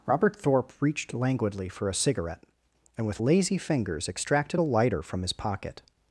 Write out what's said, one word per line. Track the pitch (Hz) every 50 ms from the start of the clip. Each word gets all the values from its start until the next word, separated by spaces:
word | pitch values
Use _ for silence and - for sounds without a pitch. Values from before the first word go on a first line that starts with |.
| _
Robert | - 127 160 220 208 -
Thorpe | - - 147 135 131 120 - - _
reached | 143 147 147 - - - -
languidly | 117 127 131 131 113 110 104 101 98 95 90
for | - - 107
a | 98 92
cigarette | - - 143 127 98 85 82 80 - - _ _ _ _ _ _ _ _ _ _
and, | - 113
with | 107 98 -
lazy | 113 127 165 196 185 - 202
fingers, | 175 - - 160 131 104 92 82 76 -
extracted | - 95 - - - 143 143 147 - - 175
a |
lighter | 165 151 120 110 110 104 98 76
from | - - - 92
his | 90 90
pocket. | - - - 110 98 - - 80 - - _ _ _ _ _ _